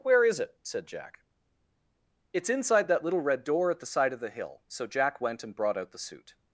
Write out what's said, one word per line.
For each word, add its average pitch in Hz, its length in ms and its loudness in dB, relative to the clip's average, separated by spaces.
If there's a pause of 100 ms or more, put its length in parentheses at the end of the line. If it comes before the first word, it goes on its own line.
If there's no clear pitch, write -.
'Where 247 220 6
is 208 140 2
it?' - 240 -4
said 92 240 -8
Jack.' - 320 -14 (1120)
It's 175 160 -2
inside 233 380 2
that 165 180 2
little 170 200 0
red 135 200 0
door 175 280 2
at 165 100 -4
the 123 80 -16
side 135 240 0
of 117 80 -12
the 113 80 -6
hill.' 101 400 -10
So - 180 -8
Jack 135 320 -2
went 117 240 -2
and 107 140 -14
brought 104 220 0
out 90 140 -8
the 92 60 -18
suit. - 360 -16 (180)